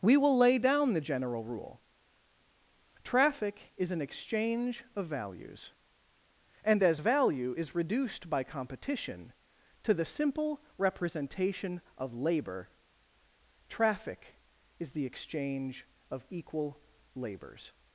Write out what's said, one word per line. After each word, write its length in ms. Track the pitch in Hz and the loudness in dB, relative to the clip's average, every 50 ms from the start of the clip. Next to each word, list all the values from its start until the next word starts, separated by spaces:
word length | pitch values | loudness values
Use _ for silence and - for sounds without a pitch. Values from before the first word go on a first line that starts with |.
We 160 | - 202 262 | 8 8 6
will 200 | 294 269 285 269 | 8 8 6 6
lay 200 | 247 247 247 262 | 8 8 6 6
down 360 | 247 214 254 285 285 294 269 202 | 6 4 4 4 4 4 4 2
the 80 | 165 | 2
general 420 | 139 156 139 127 131 123 120 117 110 | 0 0 -2 0 0 -2 -2 -2 -4
rule. 380 | 113 120 101 78 - - - _ _ _ _ _ _ _ _ _ _ _ _ _ _ _ _ _ _ _ _ _ _ _ - _ | -4 -6 -6 -6 -10 -14 -18 _ _ _ _ _ _ _ _ _ _ _ _ _ _ _ _ _ _ _ _ _ _ _ -18 _
Traffic 720 | - - 247 269 302 277 - 214 202 202 - - - _ | 0 2 4 4 4 2 0 -4 -4 -4 -8 -20 -20 _
is 140 | - 185 165 | -4 -2 -2
an 100 | 180 165 | 0 -4
exchange 840 | 147 - - - - - 226 214 220 226 233 233 240 247 233 - - - _ | -4 -4 -6 -12 -6 -4 -2 0 0 0 0 0 -2 -2 -4 -6 -12 -8 _
of 100 | 208 185 | -6 -4
values; 640 | 160 156 127 107 98 92 95 - 104 98 101 - - _ _ _ _ _ _ _ _ _ _ _ _ _ _ _ _ _ - - | -4 -4 -4 -4 -6 -8 -10 -12 -14 -14 -16 -16 -20 _ _ _ _ _ _ _ _ _ _ _ _ _ _ _ _ _ -4 2
and 180 | 214 214 202 185 | 2 4 6 6
as 180 | 175 160 147 | 4 4 4
value 560 | 151 214 262 294 269 214 151 127 123 127 120 | 2 2 4 4 4 4 2 2 -2 -2 -2
is 200 | 156 165 - - | -2 -4 -2 -2
reduced 540 | 175 165 156 208 262 277 220 - - - 170 | -2 -2 0 0 -2 -2 -2 -4 -8 -6 -2
by 140 | 156 135 131 | -2 -2 -2
competition 920 | - - 143 131 - 131 - - - 294 - - - 98 87 85 123 - _ _ _ _ _ _ _ _ _ - | -2 -6 -8 -8 -8 -10 -8 -4 -4 -4 -4 -4 -8 -8 -10 -12 -16 -18 _ _ _ _ _ _ _ _ _ 2
to 100 | - 202 | 2 2
the 120 | 160 165 | 2 2
simple 560 | - - - 302 294 269 302 302 302 302 - - - _ | -2 0 0 0 0 0 0 -2 -2 -2 -6 -10 -20 _
representation 1040 | - 190 185 - - 175 170 - 160 143 135 - - 185 202 185 - - 180 180 175 _ - _ | 0 0 0 2 0 -4 -4 -2 -4 -6 -6 -2 0 0 0 0 -2 -4 -6 -6 -6 _ -16 _
of 160 | - 131 131 117 | -6 -6 -6 -4
labor, 560 | 120 135 160 190 - - 98 92 95 87 - _ _ _ _ _ _ _ _ _ _ _ _ _ _ _ _ _ _ _ _ | -2 0 0 0 0 -2 -4 -8 -8 -10 -12 _ _ _ _ _ _ _ _ _ _ _ _ _ _ _ _ _ _ _ _
traffic 720 | - - 226 220 202 185 - - 92 - - - - _ _ _ _ _ _ _ _ _ | -2 2 2 2 2 -2 -6 -10 -10 -10 -16 -20 -20 _ _ _ _ _ _ _ _ _
is 120 | 170 135 | -10 -6
the 140 | - 156 139 | -4 -4 -4
exchange 800 | 123 - - - - - 151 139 139 135 135 135 131 127 - - _ _ _ _ _ | -4 -6 -10 -12 -6 -6 -4 -4 -2 -4 -4 -4 -6 -8 -10 -16 _ _ _ _ _
of 160 | - 131 - _ | -10 -10 -10 _
equal 500 | 185 175 160 - - 156 151 147 139 - _ _ _ _ _ _ _ | -10 -10 -10 -6 -4 -4 -4 -4 -6 -12 _ _ _ _ _ _ _
labors. 580 | 131 123 110 98 87 - 62 53 - - - _ _ _ _ | -6 -6 -6 -6 -8 -12 -16 -16 -18 -20 -20 _ _ _ _